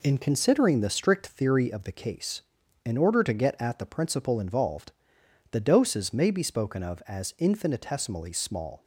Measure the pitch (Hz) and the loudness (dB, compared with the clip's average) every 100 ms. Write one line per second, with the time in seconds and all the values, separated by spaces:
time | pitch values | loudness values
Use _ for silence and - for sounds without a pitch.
0 | 147 139 - 143 - 302 233 131 104 - | 2 0 0 2 4 4 4 4 2 0
1 | - 190 - - 131 131 123 107 95 - | 2 0 -2 -2 2 2 2 -4 -10 -8
2 | 117 - - - _ _ _ _ 117 117 | -8 -6 -8 -10 _ _ _ _ -4 2
3 | 180 233 208 107 135 - 120 - - - | 4 4 2 2 0 0 -4 -4 -8 -4
4 | 160 139 127 117 92 120 104 73 - _ | -2 -2 -2 -2 0 -2 -2 -4 -14 _
5 | _ _ _ _ _ 117 107 202 247 107 | _ _ _ _ _ -2 4 6 4 -2
6 | 95 117 190 185 - 113 104 95 87 87 | -4 0 0 0 -2 -2 -4 -4 -6 -8
7 | - 98 95 - 170 208 170 123 - 147 | -8 -8 -8 -2 0 0 -2 -4 -6 -6
8 | - 87 85 82 - 95 78 69 | -4 -6 -6 -8 -6 -6 -8 -12